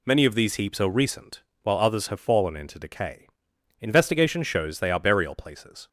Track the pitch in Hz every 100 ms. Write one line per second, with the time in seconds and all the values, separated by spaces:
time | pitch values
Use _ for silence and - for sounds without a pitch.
0 | - 139 135 110 110 - 101 - 98 110
1 | 139 - - - _ _ 107 98 113 110
2 | - 101 - 113 92 78 76 - - -
3 | 92 - _ _ _ _ _ _ 110 143
4 | 160 160 160 175 156 87 78 80 92 87
5 | 98 101 73 69 - 73 - - -